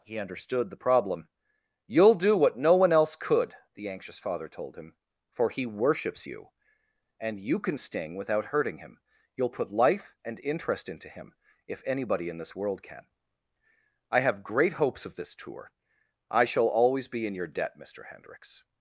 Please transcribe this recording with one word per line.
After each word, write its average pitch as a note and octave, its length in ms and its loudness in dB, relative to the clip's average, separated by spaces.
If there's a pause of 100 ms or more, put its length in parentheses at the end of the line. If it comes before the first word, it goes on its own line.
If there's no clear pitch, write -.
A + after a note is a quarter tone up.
He A2 160 -8
understood G2+ 500 -4
the F2+ 80 -12
problem. G2+ 520 2 (560)
'You'll F#3+ 300 8
do G3 200 2
what C#3+ 220 4
no D#3 180 6
one F#3 160 6
else D#3 240 4
could,' - 400 0 (200)
the G#2 140 -8
anxious F#2+ 300 -12
father E2 280 -4
told C#2 280 -12
him, E2 200 -16 (340)
'for A#2 200 0
he C3 160 -4
worships A2 600 -2
you, G#1+ 260 -14 (680)
and A2 220 -6
you C3+ 180 -2
can F3+ 180 -4
sting F2 400 -6
without G#2 320 -2
hurting B2 300 -2
him. - 240 -18 (340)
You'll B2+ 140 -2
put A2 220 -6
life B2+ 520 2
and A#2 180 -8
interest C#3 460 -4
into D#2+ 220 -12
him - 260 -18 (320)
if - 180 -10
anybody G#2+ 440 -2
in E2 80 -8
this E2 180 -10
world G2 280 -4
can. - 240 -18 (1040)
I B2 100 4
have G#2+ 220 0
great C#3+ 300 2
hopes - 320 -2
of F2 100 -12
this - 200 -8
tour. - 360 -14 (580)
I A#2+ 160 4
shall A#2+ 220 2
always B2 400 2
be A2+ 180 -4
in G#2 100 -4
your F2+ 120 -4
debt, D#2 300 -4
Mister - 280 -16
Hendricks. - 600 -18 (160)